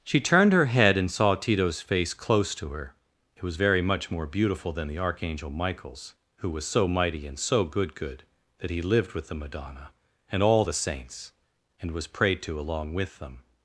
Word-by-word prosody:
She 150 - +2
turned 185 +8 +7
her 180 -5 +6
head 115 -7 +6
and 90 -2 0
saw 100 +1 +3
Tito's 95 -4 0
face 90 -3 -1
close 105 -3 +1
to 80 - -9
her: 75 -1 -11 0.4
it - - -23
was 90 -3 -5
very 100 0 +3
much 90 -1 -1
more 80 -3 -5
beautiful 95 +1 -1
than 80 -1 -6
the 75 +3 -8
Archangel 85 -4 -5
Michael's, 90 +4 -7 0.2
who - - -6
was 80 -1 -6
so 85 +4 +2
mighty 85 -4 -1
and 70 -1 -13
so 75 - +1
good - - -4
good - - -9 0.4
that 90 - -7
he 85 0 -4
lived 115 +5 +1
with 80 0 -7
the - - -8
Madonna 70 -1 -12 0.4
and 100 0 0
all 110 0 +5
the - - -4
saints 65 -7 -5 0.5
and 85 - -7
was 80 -1 -6
prayed 95 +2 +1
to 80 -2 -7
along 80 +1 -6
with 95 +1 -5
them. 65 -4 -15
90 Hz, 200 wpm, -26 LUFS, 75-95 Hz, 0.5 s, turned